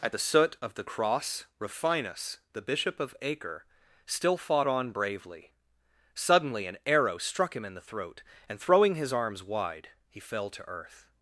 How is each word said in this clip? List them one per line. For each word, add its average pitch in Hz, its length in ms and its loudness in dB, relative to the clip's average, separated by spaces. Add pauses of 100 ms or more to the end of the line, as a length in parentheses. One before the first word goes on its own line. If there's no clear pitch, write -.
At 113 100 0
the 107 60 -6
soot 160 440 4
of 110 140 -8
the 101 100 -8
Cross, - 600 -2 (140)
Rufinus, 127 800 -4 (140)
the 110 80 -8
bishop 147 400 -2
of 135 200 -4
Acre, 110 440 -6 (400)
still 180 320 0
fought 143 300 2
on 127 260 0
bravely. 98 600 -4 (600)
Suddenly 135 540 2
an 92 180 -10
arrow 131 320 4
struck - 380 -2
him 113 80 -6
in 95 100 -10
the 90 60 -12
throat, 95 420 -8 (260)
and 107 120 -8
throwing 196 340 8
his 147 180 -2
arms 113 300 -2
wide, 92 460 -4 (200)
he - 120 -16
fell 101 300 -6
to - 180 -14
earth. - 400 -12 (140)